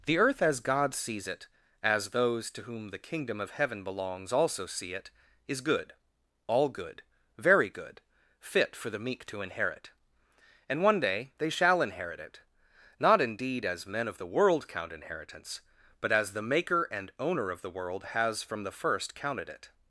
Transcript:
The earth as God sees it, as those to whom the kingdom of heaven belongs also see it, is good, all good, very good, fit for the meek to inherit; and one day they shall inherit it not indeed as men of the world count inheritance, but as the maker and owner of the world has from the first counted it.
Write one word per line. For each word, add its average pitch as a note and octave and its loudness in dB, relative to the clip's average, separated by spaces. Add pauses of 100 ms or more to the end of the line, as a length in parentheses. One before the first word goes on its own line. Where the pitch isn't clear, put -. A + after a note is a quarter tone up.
The D#3+ 4
earth B3 4
as D3+ 4
God C3+ 2
sees G#2 -6
it, - -8 (360)
as G#2+ 2
those A#2+ 2
to A2 -10
whom A2 -8
the F#2+ -12
kingdom A#2+ -6
of G2 -6
heaven A#2+ -2
belongs F#2+ -4
also C3+ 2
see F2+ -8
it, F#2+ -10 (360)
is C3+ -4
good, B2+ 0 (540)
all C3 4
good, F#2+ -10 (340)
very D3+ 6
good, - -14 (380)
fit - 0
for - -6
the G#2 -4
meek B2 -6
to G#2 -8
inherit; F#2 -4 (760)
and C#3+ -2
one G#3 6
day A2 -2
they D#3 -2
shall F3+ 6
inherit F2 -6
it - -16 (580)
not F#3 8
indeed B2 -2
as F2+ -4
men A2 -2
of G2+ -6
the F#2+ -8
world D#3 4
count E2 -6
inheritance, D#2+ -12 (400)
but A2 0
as G#2+ 2
the G#2+ -4
maker E3 0
and G2 -8
owner C3+ -2
of F2 -8
the G2 -8
world F2+ -6
has A2+ 0
from G#2+ -6
the G2 -6
first - -4
counted A2+ -6
it. - -18 (200)